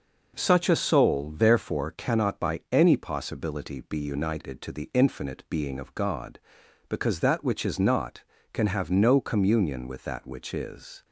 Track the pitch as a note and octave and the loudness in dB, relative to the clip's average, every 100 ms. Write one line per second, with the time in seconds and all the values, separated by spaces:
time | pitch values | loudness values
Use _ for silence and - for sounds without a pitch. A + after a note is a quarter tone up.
0 | _ _ _ - - F3+ F3+ E3 - D3+ | _ _ _ -8 2 2 4 0 4 4
1 | A2+ C#2+ D2 D#2 A2 A#2 - D2+ D2+ - | 4 2 -4 2 4 4 2 -4 -4 -6
2 | - A2+ G2+ - E2 D#2+ _ B2+ F3 C#3+ | -2 0 0 0 -4 -4 _ 4 4 4
3 | - D2 - C#2+ D#2+ D2 C#2 C#2 - D#2 | 0 -6 -6 -6 -4 -4 -6 -10 -6 -4
4 | D2 C#2+ D#2 D#2 - B1+ - D2 D2 B2 | -2 -2 -2 -4 -8 -10 -10 -8 -2 2
5 | B2 - C#2 C2 _ D#2+ C#2+ C2 C2 - | 2 0 -8 -8 _ -4 -4 -6 -8 -4
6 | G2+ C#2+ A1 A#1 _ - _ _ _ G#2+ | -4 -4 -8 -16 _ -20 _ _ _ -4
7 | A#2+ F2+ C3 D#3 C#3 G#2+ G2+ E2+ G2+ B2 | -2 0 0 0 -2 -2 -2 2 2 2
8 | A#1+ - _ _ _ - G#2 G2 E2 F#2 | -4 -12 _ _ _ -2 0 0 0 4
9 | A2+ C#3 - G#2+ G2 A2+ E2+ C2 B1 C2 | 6 4 2 0 2 2 0 -2 -8 -8
10 | - B1 - B1+ - D#2+ A#1 G#1+ - - | -8 -8 -8 -12 -6 -6 -6 -10 -18 -20
11 | _ | _